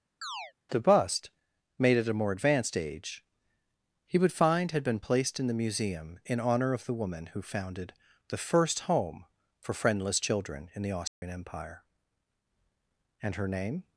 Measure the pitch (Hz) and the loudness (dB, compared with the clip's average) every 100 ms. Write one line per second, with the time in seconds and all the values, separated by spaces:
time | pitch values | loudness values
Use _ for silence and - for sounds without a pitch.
0 | _ _ - 880 719 _ _ 127 147 196 | _ _ -10 -10 -12 _ _ 2 6 6
1 | 92 - - _ _ _ _ - 127 120 | 4 -4 -8 _ _ _ _ 2 4 6
2 | 113 107 104 95 143 143 - 95 78 78 | 2 0 -2 2 2 2 0 -4 -4 -8
3 | - - _ _ _ _ _ _ _ _ | -12 -14 _ _ _ _ _ _ _ _
4 | _ 180 180 - 160 170 180 156 135 110 | _ 2 2 4 4 4 0 0 0 -2
5 | - 127 131 - 127 113 113 104 107 85 | 2 2 2 -2 -2 0 -2 -2 -2 -4
6 | 78 85 - 120 120 120 131 123 - 117 | -8 -14 -4 -2 2 2 2 -2 -4 -4
7 | 101 82 85 104 - 104 95 92 90 _ | -4 -6 -8 -10 -6 -6 -6 -8 -10 _
8 | _ _ _ 104 - 170 165 - - 160 | _ _ _ -8 4 4 4 0 0 0
9 | 85 80 - _ _ _ - 107 120 104 | 0 -8 -18 _ _ _ -8 0 2 2
10 | 95 98 - 104 95 71 80 104 101 95 | 0 -2 0 -2 -2 -12 -10 -6 -4 -4
11 | 82 _ 90 90 87 82 80 85 _ _ | -6 _ -10 -10 -10 -10 -10 -14 _ _
12 | _ _ _ _ _ _ _ _ _ _ | _ _ _ _ _ _ _ _ _ _
13 | _ _ 107 98 95 95 98 170 - | _ _ -6 -2 -2 -2 -4 -6 -8